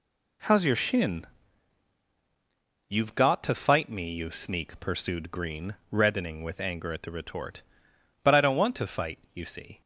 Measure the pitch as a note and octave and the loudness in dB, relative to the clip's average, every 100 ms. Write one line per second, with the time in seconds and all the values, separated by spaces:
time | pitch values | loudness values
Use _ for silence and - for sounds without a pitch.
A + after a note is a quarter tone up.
0 | _ _ _ _ - G#3 E3 A#2+ - B3 | _ _ _ _ 4 4 6 2 2 2
1 | C#3+ E2 - _ _ _ _ _ _ _ | 2 -2 -8 _ _ _ _ _ _ _
2 | _ _ _ _ _ _ _ _ _ G2+ | _ _ _ _ _ _ _ _ _ -2
3 | G#2+ - D3+ - - B2 - D3 - G2+ | -2 4 4 4 -2 0 4 4 4 -6
4 | E2+ E2+ E2 - - F2 D#2+ - - F2 | -6 -4 -6 -6 -4 -4 -6 -8 -4 -2
5 | - E2+ D#2+ F#2 E2+ D#2 F2+ G#2+ _ G#2 | -2 -4 -6 -6 -6 -6 -8 -10 _ 4
6 | G#2+ G2+ F2 D#2 E2 - G2 F2 E2 D#2+ | 4 2 -6 -6 -8 -6 -6 -4 -6 -6
7 | - E2 - F2 C2+ - _ _ _ _ | -8 -10 -8 -8 -10 -12 _ _ _ _
8 | _ _ C#3+ C#3+ C#3+ C3+ A3 B3 - - | _ _ 4 6 4 2 0 0 -4 -4
9 | E2 - _ - E2 - - - | -6 -8 _ -10 -10 -10 -16 -20